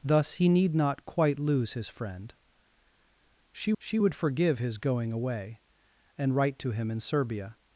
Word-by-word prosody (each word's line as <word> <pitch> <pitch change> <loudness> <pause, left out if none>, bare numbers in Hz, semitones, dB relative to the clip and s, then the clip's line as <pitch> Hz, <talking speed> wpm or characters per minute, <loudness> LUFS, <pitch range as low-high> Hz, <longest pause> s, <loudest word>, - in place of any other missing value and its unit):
Thus 150 +1 +4
he 180 -1 +4
need 180 -1 +5
not 145 -3 +1
quite 150 -4 +2
lose 145 -6 +1
his 115 -4 -6
friend. 105 0 -10 1.2
She 215 - -1
she 220 - -3
would 200 -2 +3
forgive 155 -2 +1
his 120 -3 -3
going 120 -2 -1
away, 115 -2 -5 0.6
and 135 -2 0
write 140 0 +2
to 130 - -2
him 110 0 -3
in 110 0 -4
Serbia. 115 -6 -2
135 Hz, 165 wpm, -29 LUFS, 115-155 Hz, 1.2 s, need